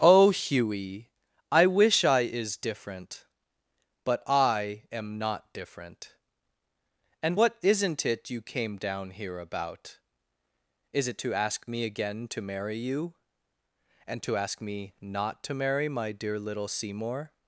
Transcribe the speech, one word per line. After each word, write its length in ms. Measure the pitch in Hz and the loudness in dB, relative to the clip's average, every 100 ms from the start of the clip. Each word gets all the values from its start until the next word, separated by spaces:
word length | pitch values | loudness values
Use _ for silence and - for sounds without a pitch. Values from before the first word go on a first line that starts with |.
Oh, 280 | 165 190 196 | 10 10 8
Hughie, 800 | 185 - 135 110 101 95 98 117 _ _ _ _ | 4 0 0 2 -2 -6 -10 -14 _ _ _ _
I 160 | 156 185 | 6 6
wish 360 | 185 220 - | 6 6 6
I 180 | 160 135 | 4 4
is 360 | 123 120 110 - | 2 -2 -4 -4
different. 720 | 117 104 - 92 90 - _ _ _ _ _ _ _ _ | -6 -6 -10 -10 -12 -16 _ _ _ _ _ _ _ _
But 200 | - 120 | -2 -2
I 600 | - 139 131 110 104 104 _ | 2 4 4 2 -2 -8 _
am 280 | 117 107 107 | -8 -8 -4
not 340 | 110 104 _ | -2 -4 _
different. 640 | - 90 - 87 90 - _ _ _ _ _ _ _ _ _ _ _ | -12 -12 -12 -16 -16 -20 _ _ _ _ _ _ _ _ _ _ _
And 160 | 160 | -2
what 220 | 175 226 - | 2 2 4
isn't 420 | 185 208 196 156 | 2 2 0 -2
it 260 | 131 117 - | -2 -2 -4
you 100 | 120 | -8
came 360 | - 127 110 101 | -6 -6 -4 -4
down 340 | 101 98 95 | -4 -4 -8
here 300 | 92 98 90 | -8 -8 -8
about? 580 | 85 92 85 85 - - _ _ _ _ _ _ _ _ _ | -6 -6 -6 -10 -18 -20 _ _ _ _ _ _ _ _ _
Is 160 | 139 127 | -4 -2
it 100 | 110 | -4
to 140 | 131 | -4
ask 340 | 101 107 - - | 0 -2 -4 -6
me 160 | 117 | -4
again 460 | 113 107 104 107 117 | -4 -2 -4 -4 -8
to 120 | - | -8
marry 360 | 98 98 104 110 | -6 -6 -4 -4
you, 380 | 123 139 170 _ _ _ _ _ _ _ _ _ - | -4 -4 -6 _ _ _ _ _ _ _ _ _ -12
and 160 | 117 | -8
to 140 | - 107 | -2 -2
ask 240 | 101 - | -2 -6
me 320 | 107 101 98 _ | -8 -8 -10 _
not 420 | 101 98 104 - | -8 -4 -4 -6
to 100 | - | -8
marry 360 | 135 135 139 151 | -4 -2 -2 -2
my 240 | 131 110 | -4 -4
dear 260 | 101 107 107 | -4 -4 -4
little 300 | 104 104 104 | -4 -6 -6
Seymour?" 640 | - 107 101 113 131 156 _ | -6 -6 -6 -6 -6 -10 _